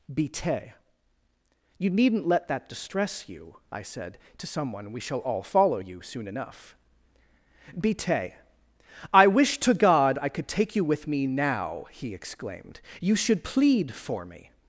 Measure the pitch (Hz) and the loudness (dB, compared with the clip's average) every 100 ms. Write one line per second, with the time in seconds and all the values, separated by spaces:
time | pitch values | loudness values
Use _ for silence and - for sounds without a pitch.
0 | - 135 151 - 175 120 - _ _ _ | -6 -4 -4 -4 -4 -4 -6 _ _ _
1 | _ _ _ _ _ _ _ _ 190 190 | _ _ _ _ _ _ _ _ 0 4
2 | 254 214 160 175 - 135 - 117 - 190 | 4 2 2 0 0 -8 -8 -14 -8 -4
3 | 202 - - 80 82 - _ 101 101 123 | -4 -6 -12 -16 -18 -20 _ -14 -12 -12
4 | 90 92 _ - - 160 139 101 104 117 | -12 -14 _ -16 -10 -6 -6 -8 -10 -10
5 | - 131 131 101 - 190 196 110 95 90 | -6 -6 -4 -6 0 4 4 2 -6 -12
6 | - 123 101 113 131 - - _ _ _ | -10 -10 -8 -8 -10 -14 -20 _ _ _
7 | _ _ _ _ _ _ - 180 214 208 | _ _ _ _ _ _ -16 -2 -2 -2
8 | - 139 92 - _ _ _ _ _ - | -2 -2 -4 -12 _ _ _ _ _ -20
9 | - 190 - 202 285 - - 208 202 160 | 4 8 8 8 2 2 2 6 6 6
10 | 135 135 143 - - - 208 214 156 151 | 4 2 -4 -6 -6 -2 0 0 0 -2
11 | - 147 135 135 143 113 85 82 - - | -2 -2 0 0 0 -2 -4 -8 -12 -12
12 | 123 95 - - 104 92 - - - - | -10 -10 -12 -10 -12 -12 -16 -20 -20 -4
13 | 180 214 - 214 - 262 285 247 143 - | 0 0 2 0 0 2 4 4 0 -8
14 | - 107 87 82 - _ | -8 -8 -8 -16 -20 _